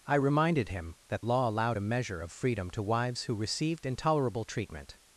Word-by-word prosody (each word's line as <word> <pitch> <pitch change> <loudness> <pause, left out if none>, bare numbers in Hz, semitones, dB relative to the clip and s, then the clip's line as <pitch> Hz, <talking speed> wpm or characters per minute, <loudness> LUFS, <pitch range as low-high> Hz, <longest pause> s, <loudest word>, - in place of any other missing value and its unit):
I 145 - +4
reminded 145 - +4
him 85 -3 -8
that - - -3
law 120 +2 +3
allowed 110 +1 +1
a 100 - -3
measure 105 -3 -2
of 85 0 -9
freedom 100 -3 -2
to 110 - -4
wives 120 +3 0
who 125 - -2
received 155 - -1
intolerable 130 -3 +1
treatment. 80 - -8
120 Hz, 185 wpm, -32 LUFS, 100-135 Hz, -, I